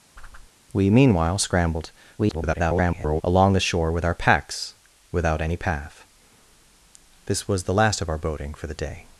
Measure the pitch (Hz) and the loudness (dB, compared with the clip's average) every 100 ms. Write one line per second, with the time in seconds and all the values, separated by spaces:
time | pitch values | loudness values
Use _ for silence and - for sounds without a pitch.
0 | _ - - - - _ _ 104 98 117 | _ -20 -18 -18 -20 _ _ 0 6 8
1 | 135 87 82 95 - 92 85 80 - - | 6 4 2 0 0 0 0 -2 -8 -20
2 | - - 107 80 80 78 85 85 87 82 | -20 -2 -2 0 -4 0 0 2 0 0
3 | 76 78 90 92 95 95 - 90 82 85 | -2 -2 2 4 4 4 0 -2 0 0
4 | 85 87 - 87 - - - - _ _ | -2 0 2 2 0 -12 -12 -16 _ _
5 | _ 90 80 78 80 87 101 76 73 - | _ -2 0 0 -2 -2 -4 -4 -8 -18
6 | - _ _ _ _ _ _ _ _ - | -20 _ _ _ _ _ _ _ _ -20
7 | _ _ - 101 - 98 - 95 110 - | _ _ -6 -6 -2 -4 0 2 2 0
8 | 85 78 82 73 71 76 76 76 73 - | -4 -4 -4 -6 -10 -10 -10 -8 -8 -10
9 | - | -18